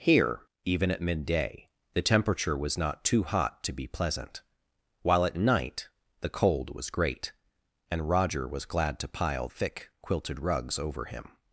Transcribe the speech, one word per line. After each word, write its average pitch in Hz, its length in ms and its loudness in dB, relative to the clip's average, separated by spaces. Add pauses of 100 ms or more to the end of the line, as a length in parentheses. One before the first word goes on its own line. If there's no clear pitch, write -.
Here, 82 360 6 (260)
even 90 240 2
at 90 100 0
midday, 80 680 -2 (240)
the 90 80 2
temperature 101 560 2
was 73 180 -2
not 78 280 -4
too 117 180 2
hot 87 440 -2
to - 60 -4
be 67 140 -8
pleasant; - 560 -6 (640)
while 87 220 6
at 87 100 -2
night 90 540 0 (320)
the 82 80 -4
cold 71 440 2
was - 160 -8
great, - 440 -2 (580)
and 80 180 -2
Roger 85 380 2
was 67 180 -6
glad 78 320 0
to - 100 -6
pile 67 420 -2
thick - 400 -6 (140)
quilted 78 380 -4
rugs 67 360 -2
over 71 280 -4
him. - 260 -12 (220)